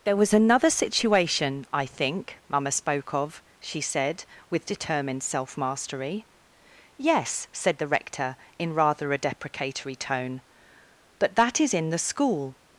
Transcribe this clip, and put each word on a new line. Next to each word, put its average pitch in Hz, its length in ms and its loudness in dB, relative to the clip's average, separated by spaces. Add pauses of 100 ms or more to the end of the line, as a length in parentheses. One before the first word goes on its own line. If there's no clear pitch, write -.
"There 202 120 2
was 208 180 4
another 226 380 6
situation, 160 1000 2
I 143 140 0
think, 143 640 -4
mamma 139 240 0
spoke 143 420 -2
of?" 147 300 -4 (160)
she - 220 -8
said, 147 440 -2 (240)
with 170 160 -2
determined 139 560 -4
self - 360 -4
mastery. 139 680 -6 (720)
"Yes," 277 540 0
said - 260 0
the 151 100 -4
rector, 135 480 -2 (220)
in 170 160 -4
rather 151 400 2
a 139 60 0
deprecatory 135 760 -6
tone; 127 460 -4 (760)
"but - 180 0
that 233 240 4
is 294 140 2
in 160 160 0
the 165 80 -2
school. 156 580 -2 (220)